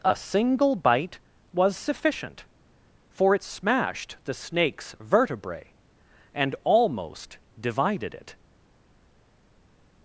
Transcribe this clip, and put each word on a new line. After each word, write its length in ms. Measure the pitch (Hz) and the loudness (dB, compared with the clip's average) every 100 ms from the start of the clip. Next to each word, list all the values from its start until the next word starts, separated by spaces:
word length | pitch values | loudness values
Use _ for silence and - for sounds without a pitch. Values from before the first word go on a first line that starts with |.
A 120 | - | 2
single 600 | - - 190 247 262 277 | 0 0 0 2 2 2
bite 440 | 226 127 123 180 - _ _ _ | 4 4 4 0 -12 _ _ _
was 240 | 175 190 190 | 2 2 2
sufficient, 720 | - - 320 - - 69 - _ _ _ _ _ _ | -6 0 -2 -2 -12 -14 -20 _ _ _ _ _ _
for 260 | - 190 | 2 4
it 100 | 196 | 4
smashed 760 | - - 196 254 110 95 - - | 0 -4 0 0 0 -6 -12 -12
the 100 | - | -8
snake's 600 | 127 - 165 160 - - - | -8 -4 0 0 -2 -18 -18
vertebrae 720 | 110 202 254 120 95 82 - _ _ _ _ _ _ | 2 4 4 -4 -8 -10 -12 _ _ _ _ _ _
and 200 | 143 139 131 | -2 -2 -2
almost 720 | 156 214 226 113 82 - - - _ - | 2 2 2 -2 -8 -12 -18 -20 _ -8
divided 540 | 120 113 160 196 98 | -4 0 -2 -2 -8
it. 240 | - - - _ _ _ _ _ _ _ _ _ _ _ _ _ _ _ _ | -12 -18 -20 _ _ _ _ _ _ _ _ _ _ _ _ _ _ _ _